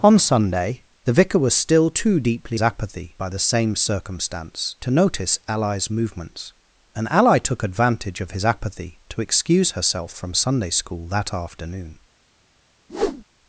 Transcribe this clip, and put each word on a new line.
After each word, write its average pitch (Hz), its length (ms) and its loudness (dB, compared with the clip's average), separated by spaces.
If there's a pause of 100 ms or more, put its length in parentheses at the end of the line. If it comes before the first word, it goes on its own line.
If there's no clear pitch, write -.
On 214 140 10
Sunday 104 640 2 (220)
the 123 80 2
Vicar 185 240 4
was 131 160 4
still 160 380 4
too 196 280 2
deeply 117 400 -2
apathy 98 600 -2
by 95 100 -4
the 92 100 -6
same 113 380 2
circumstance 87 1040 -6
to 123 100 -4
notice 143 560 0
Ally's 104 440 -2
movements, 107 640 -6 (420)
and 107 140 -2
Ally 190 280 6
took - 240 -2
advantage 104 600 0
of 90 80 -8
his 92 120 -6
apathy 98 580 -4 (100)
to - 100 -6
excuse 170 520 2
herself 87 380 -4
from - 220 -10
Sunday 120 380 0
school 85 380 -6
that 101 260 -4
afternoon. 85 680 -10 (1500)